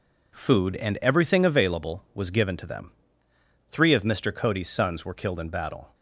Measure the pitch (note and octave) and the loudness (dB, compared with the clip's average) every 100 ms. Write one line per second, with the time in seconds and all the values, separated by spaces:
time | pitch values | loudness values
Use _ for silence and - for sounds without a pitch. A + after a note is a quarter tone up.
0 | _ _ _ - - A2+ F#2 F#2 G#2+ G2+ | _ _ _ -8 2 4 2 -2 -4 0
1 | B2+ D3+ E3 F#3+ F#3 C#3+ F#2+ E2 E2 F2 | 2 2 2 4 4 4 2 0 -6 -10
2 | _ - F2+ G#2 G2 F2 F2 G#1+ - _ | _ -6 -2 0 0 -2 -8 -12 -12 _
3 | _ _ _ _ _ _ _ - E3 C3 | _ _ _ _ _ _ _ 2 4 4
4 | G#2 G#2+ G#2+ - A#2+ F#2+ E2+ - F#2+ E2+ | 2 -2 -2 -2 -2 0 -2 0 0 -2
5 | - F2+ G2+ F2 E2 F2+ D#2 - - _ | -8 -6 -6 -6 -6 -6 -6 -10 -18 _